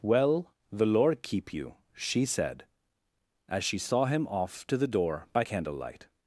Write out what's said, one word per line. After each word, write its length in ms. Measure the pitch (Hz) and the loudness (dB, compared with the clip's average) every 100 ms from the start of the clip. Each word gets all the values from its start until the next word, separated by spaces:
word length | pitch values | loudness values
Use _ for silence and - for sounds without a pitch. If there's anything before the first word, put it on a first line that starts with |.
"Well, 520 | 107 120 139 160 175 _ _ | 4 4 4 2 -2 _ _
the 160 | 104 110 | 0 4
Lord 340 | 107 147 156 | 6 4 2
keep 320 | - 98 - | -2 -4 -4
you," 220 | 76 64 - _ | -8 -8 -14 _
she 320 | - - 117 | -10 -2 0
said, 400 | 131 - 73 58 - _ _ _ _ _ _ _ _ | 0 0 -2 -4 -18 _ _ _ _ _ _ _ _
as 160 | 95 | -4
she 140 | - 98 | -2 -4
saw 280 | - 123 | 0 0
him 220 | 131 151 156 | 2 0 -2
off 360 | 101 92 - | -2 -4 -6
to 120 | - 131 | -4 -2
the 100 | 139 | 0
door 400 | 107 85 76 - | 2 0 -2 -2
by 120 | 120 | -2
candlelight. 640 | 117 101 78 71 62 - - _ | -2 -4 -4 -8 -10 -12 -20 _